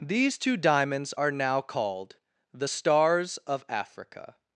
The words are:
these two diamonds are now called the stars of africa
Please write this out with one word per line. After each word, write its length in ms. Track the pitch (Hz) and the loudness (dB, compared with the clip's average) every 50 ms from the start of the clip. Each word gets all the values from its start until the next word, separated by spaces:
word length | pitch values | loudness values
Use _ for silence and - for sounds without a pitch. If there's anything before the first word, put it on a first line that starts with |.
| 151 | -4
these 360 | 143 202 233 262 277 - - | -2 0 2 2 2 0 0
two 180 | - 262 254 | -2 -2 0
diamonds 560 | 190 147 160 147 143 139 139 139 139 143 - - | 4 4 4 4 4 2 2 -2 -4 -6 -8 -4
are 120 | - 147 147 | -2 -2 -2
now 300 | 143 139 135 131 131 135 | 0 0 0 0 0 0
called 560 | 131 - - 135 110 101 95 95 98 95 - _ _ _ _ _ _ _ - | -2 -2 -4 -2 -2 -2 -4 -6 -10 -14 -18 _ _ _ _ _ _ _ -8
the 160 | 127 139 | -6 -6
stars 720 | 139 - - - 165 151 151 156 160 170 175 180 175 - - _ | -6 -6 -2 2 4 4 6 6 4 4 2 0 -4 -10 -12 _
of 180 | - 139 135 - | -6 -6 -6 -4
africa 680 | - 117 104 98 - _ - - _ - 98 - - _ _ _ _ _ | -6 -6 -6 -6 -8 _ -18 -18 _ -18 -20 -18 -20 _ _ _ _ _